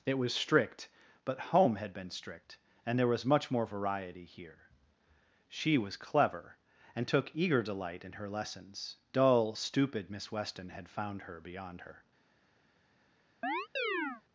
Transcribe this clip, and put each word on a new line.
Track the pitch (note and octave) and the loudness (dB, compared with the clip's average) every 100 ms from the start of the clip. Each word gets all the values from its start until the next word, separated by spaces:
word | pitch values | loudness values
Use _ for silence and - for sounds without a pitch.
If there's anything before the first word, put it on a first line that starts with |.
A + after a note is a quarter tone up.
It | - C3+ | 0 0
was | B2 | 0
strict, | - - D3+ G#2+ - - _ - _ | -2 4 4 4 -6 -18 _ -20 _
but | - C3 - | -6 -6 4
home | E3 C#3+ | 6 6
had | G2+ G2+ | 4 -6
been | F#2+ F#2 | -8 -10
strict, | - - E2+ - - _ _ | -10 -12 -14 -16 -20 _ _
and | - B2 | -2 2
there | B2 | 4
was | A#2 | 2
much | A#2 C#3+ - | 4 2 4
more | B2 | -2
variety | A2 G2+ G2 G2 F#2 F2+ | -2 -2 -2 -4 -6 -12
here. | F2 - E2 D2+ _ _ _ _ _ _ _ _ _ | -16 -16 -18 -18 _ _ _ _ _ _ _ _ _
She | - D#3+ D3 | -2 4 4
was | G2+ | 2
clever, | - - D3 A#2+ F2 - - _ _ - | -8 0 4 4 2 -14 -20 _ _ -10
and | - A#2+ | -6 2
took | D3 C3 | 0 0
eager | D#3 F#3 C3 | -2 2 2
delight | G#2 G2 F2 F2+ | 2 -6 -6 -8
in | F#2+ | -14
her | G2 G#2 | -12 -8
lessons; | G#2 G#2+ G2 F#2 G2+ - - _ | -6 -6 -10 -14 -12 -12 -14 _
dull, | C3 C3+ A#2+ A2 | 4 6 6 4
stupid | G#2+ - C#3 C#3 A2 F2 | -2 -2 2 2 0 -6
Miss | G2+ - | -10 -6
Weston | G#2+ G2+ - F#2 | -6 -6 -8 -12
had | E2+ F2 | -12 -10
found | - G#2 G2 | -6 -6 -6
her | - E2 | -10 -12
beyond | E2+ F2+ F#2 F2 | -12 -10 -10 -14
her. | E2 - _ _ _ _ _ _ _ _ _ _ _ _ _ _ F#4 G#4+ - - A#4 F4+ C#4+ A#3+ _ | -16 -20 _ _ _ _ _ _ _ _ _ _ _ _ _ _ -4 -4 -4 -4 -2 0 -2 -6 _